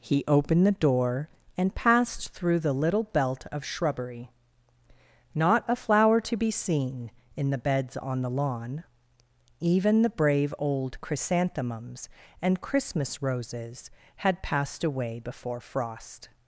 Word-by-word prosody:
He 140 Hz, +5 st, 0 dB
opened 150 Hz, +5 st, +5 dB
the -, -, +6 dB
door, 130 Hz, -5 st, +1 dB, 0.3 s
and 185 Hz, +1 st, 0 dB
passed 235 Hz, 0 st, +3 dB
through 170 Hz, -2 st, +1 dB
the 155 Hz, -4 st, 0 dB
little 165 Hz, +11 st, +1 dB
belt 140 Hz, -, -1 dB
of 150 Hz, -1 st, -6 dB
shrubbery. 125 Hz, -7 st, -4 dB, 1.0 s
Not 170 Hz, +10 st, +4 dB
a 240 Hz, -, +2 dB
flower 220 Hz, -1 st, +5 dB
to 230 Hz, +1 st, -3 dB
be 225 Hz, +1 st, +1 dB
seen 130 Hz, -, -1 dB, 0.2 s
in 140 Hz, -1 st, -1 dB
the 135 Hz, -, -1 dB
beds 135 Hz, 0 st, -1 dB
on 130 Hz, -1 st, -4 dB
the 125 Hz, -, -3 dB
lawn. 135 Hz, +2 st, -4 dB, 0.8 s
Even 190 Hz, +6 st, +4 dB
the 235 Hz, -, +4 dB
brave 145 Hz, -6 st, +2 dB
old 135 Hz, -3 st, -3 dB
chrysanthemums 130 Hz, -7 st, -2 dB, 0.3 s
and 185 Hz, +1 st, +1 dB
Christmas 195 Hz, -, -1 dB
roses 120 Hz, -2 st, -5 dB, 0.3 s
had 190 Hz, -2 st, +1 dB
passed 140 Hz, +2 st, -2 dB
away 125 Hz, -6 st, -3 dB
before 120 Hz, 0 st, -8 dB
frost. 120 Hz, -3 st, -7 dB
145 Hz, 135 wpm, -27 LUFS, 125-180 Hz, 1.0 s, the